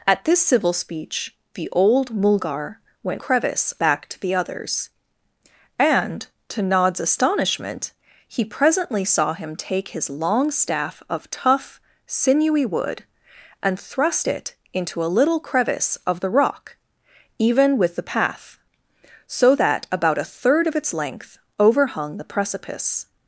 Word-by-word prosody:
At 195 - +3
this 340 +2 +5
civil 230 - +3
speech 165 -3 -5 0.2
the - - -7
old 235 +8 +3
Mulgar 200 -5 0 0.2
went - - -5
crevice 255 -2 0
back - - +1
to - - -11
the 190 -2 -2
others. 180 -1 -3 0.9
And, - - +2 0.2
to 215 - -5
Nod's 185 -1 +2
astonishment, 405 - 0 0.4
he 230 - -2
presently 275 - +1
saw 160 -6 +3
him 155 -1 -10
take 190 +2 -4
his 160 -4 -4
long 205 - 0
staff 290 - -1
of - - -6
tough, 265 +1 0 0.3
sinewy 300 0 +2
wood, - - -4 0.6
and 195 -1 0
thrust 315 +5 0
it - - -4 0.2
into 175 -2 -3
a 165 +3 -2
little 310 +7 +3
crevice 255 -6 0
of 180 0 -1
the 190 - -2
rock, 280 +3 0 0.6
even 270 +4 +4
with 175 -2 +1
the - - -5
path, - - -3 0.7
so 255 +2 +5
that - - +1
about 165 -4 +2
a 145 - -2
third 285 - +2
of 320 - -1
its 305 - -1
length - - -7 0.2
overhung 210 - +3
the - - -10
precipice. 200 0 -3
210 Hz, 140 wpm, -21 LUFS, 180-275 Hz, 0.9 s, this